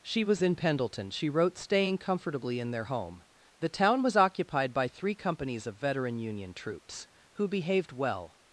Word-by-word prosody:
She 225 -1 +1
was 210 -3 +2
in 180 -1 +4
Pendleton, 125 - -1
she 155 - -1
wrote, 170 +4 +2
staying 195 -2 +2
comfortably 145 -11 -3
in 120 0 -4
their 115 -2 -4
home. 90 -9 -6 0.3
The 165 - 0
town 200 +9 +4
was 255 -4 +2
occupied 185 -9 +4
by 130 -1 +2
three 195 +11 -3
companies 140 - -4
of 115 - -7
veteran 130 -1 -2
Union 105 -5 -7
troops - - -10 0.2
who 205 -1 -1
behaved 190 -3 0
well. 95 - -4
145 Hz, 175 wpm, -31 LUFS, 120-190 Hz, 0.3 s, in